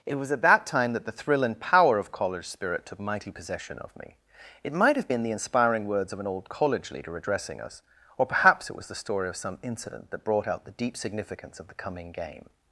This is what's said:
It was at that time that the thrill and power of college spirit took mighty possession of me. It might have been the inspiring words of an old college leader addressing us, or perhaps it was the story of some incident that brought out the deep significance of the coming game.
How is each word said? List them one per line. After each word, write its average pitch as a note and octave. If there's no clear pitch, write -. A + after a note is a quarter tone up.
It C#3
was C3+
at C#3
that F#3
time B2
that A2+
the -
thrill C#3
and A2+
power D#3+
of F#2+
college F#2
spirit -
took -
mighty G2+
possession F2
of -
me. -
It C#3+
might A3
have B3+
been A#2+
the A2+
inspiring A2+
words G2+
of G2
an G2+
old F#2+
college C3+
leader D#2+
addressing F2
us, -
or B2+
perhaps -
it -
was -
the -
story F#2+
of F2+
some G2
incident -
that D#2+
brought G#2+
out F2+
the -
deep A#2+
significance G2
of F2
the -
coming F2
game. D#2+